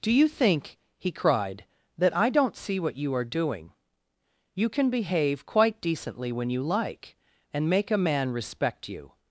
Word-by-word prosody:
"Do 220 - +1
you 285 +6 +7
think," 215 - +1 0.2
he 180 - -3
cried, 100 - 0 0.3
"that 180 +1 +3
I 235 - +4
don't 275 -2 +2
see 195 -3 -3
what 160 -6 -3
you 140 0 -3
are 125 -1 0
doing? 120 - -3 0.8
You 210 +5 +2
can 265 +3 +1
behave 170 - 0
quite 220 0 +3
decently 145 - -4
when 120 0 -3
you 125 +1 -2
like, 195 +10 -3 0.4
and 150 +2 0
make 200 +4 +2
a 210 - +4
man 145 -8 +1
respect 120 -3 -4
you." - - -12
165 Hz, 175 wpm, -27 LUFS, 130-215 Hz, 0.8 s, you